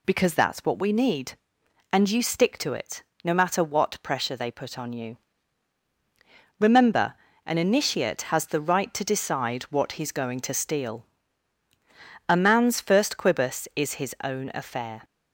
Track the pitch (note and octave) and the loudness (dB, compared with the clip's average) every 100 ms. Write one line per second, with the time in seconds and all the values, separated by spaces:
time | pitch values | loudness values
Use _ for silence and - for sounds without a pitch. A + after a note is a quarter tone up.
0 | - F#3+ F3+ D3+ G2 - - A2 G3+ G#3+ | 0 2 2 2 0 0 -4 -2 0 2
1 | C4 D3+ B2+ - _ _ _ _ _ F#3+ | 2 0 -6 -16 _ _ _ _ _ 2
2 | G3+ A#3 A#3+ - B3 - D3 A#2+ - - | 4 2 -2 2 2 2 -6 -6 -8 -14
3 | _ _ E3+ F3 F3+ - D#3+ D3 - - | _ _ 0 2 2 0 2 2 2 -2
4 | - C3+ - B2+ A#2+ - B2+ - A#2+ A#2+ | -6 -4 -4 -4 -6 -8 -12 -10 -8 -8
5 | A2+ A2 _ _ _ _ _ _ _ _ | -10 -14 _ _ _ _ _ _ _ _
6 | _ _ _ - _ _ G#3+ B3 A#3+ B2+ | _ _ _ -20 _ _ 6 8 6 4
7 | G2+ - _ _ - E3 F3 C4 D4 F3 | 0 -4 _ _ -4 0 2 2 0 -2
8 | A#2 - - D#3+ - D#3 D3+ F3+ - - | -4 -4 -2 -2 0 -4 2 0 0 -6
9 | G#3 G#3 - D3 A#2+ B2 - C#3 - - | -2 -2 -2 -2 -2 -4 -4 -2 -2 -4
10 | D3+ - B2+ B2+ - C3+ - D3+ B2 A2+ | -6 -4 -4 -6 -4 -6 -4 -4 -4 -8
11 | _ _ _ _ _ _ _ _ _ _ | _ _ _ _ _ _ _ _ _ _
12 | - - - F3 G3 A3+ A#3+ A#3 - G3 | -20 -12 0 2 4 4 4 0 4 4
13 | G#3 - G3 E3 B2+ - - - D3 - | 4 0 0 2 -2 -4 -8 -4 -4 -4
14 | C3+ - C3+ C3 C3+ - - C3 A#2 A2 | -8 -6 -6 -6 -6 -8 -8 -8 -8 -12
15 | - _ _ | -18 _ _